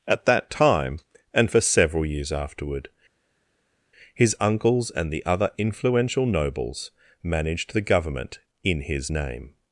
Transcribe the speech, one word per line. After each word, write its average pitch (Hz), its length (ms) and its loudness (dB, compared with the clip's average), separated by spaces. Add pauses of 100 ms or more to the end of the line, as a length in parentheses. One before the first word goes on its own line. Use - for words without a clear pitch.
At - 180 0
that - 240 2
time, 80 500 2 (340)
and 117 180 2
for 117 100 4
several 82 460 2
years 73 260 -4
afterward, 71 560 -6 (1300)
his 117 260 2
uncles 113 520 0
and 80 200 -4
the 78 140 -6
other 92 320 0
influential 123 680 0
nobles 71 680 -2 (320)
managed 82 500 -2
the 113 80 0
government 80 580 -2 (240)
in 85 180 0
his 69 300 -6
name. 67 460 -6 (160)